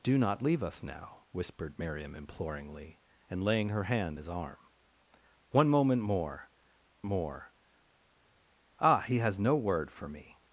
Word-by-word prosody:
"Do 130 Hz, +2 st, +4 dB
not 115 Hz, -5 st, +2 dB
leave 160 Hz, +5 st, +2 dB
us -, -, -5 dB
now!" -, -, -13 dB
whispered -, -, -7 dB
Miriam 75 Hz, -3 st, -7 dB
imploringly, 75 Hz, +1 st, -10 dB, 0.3 s
and 90 Hz, +1 st, -4 dB
laying 105 Hz, 0 st, +2 dB
her 105 Hz, -1 st, -1 dB
hand 95 Hz, -9 st, -1 dB
his 75 Hz, +2 st, -12 dB
arm. 85 Hz, -5 st, -7 dB, 0.9 s
"One 145 Hz, +3 st, +6 dB
moment 135 Hz, -4 st, +5 dB
more 90 Hz, -9 st, -3 dB, 0.5 s
more! 90 Hz, -9 st, -4 dB, 1.2 s
Ah; -, -, +7 dB
he 120 Hz, 0 st, 0 dB
has 110 Hz, -4 st, 0 dB
no 125 Hz, +9 st, +4 dB
word 95 Hz, -, 0 dB
for -, -, -12 dB
me!" 75 Hz, 0 st, -15 dB
95 Hz, 145 wpm, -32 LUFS, 75-115 Hz, 1.2 s, Ah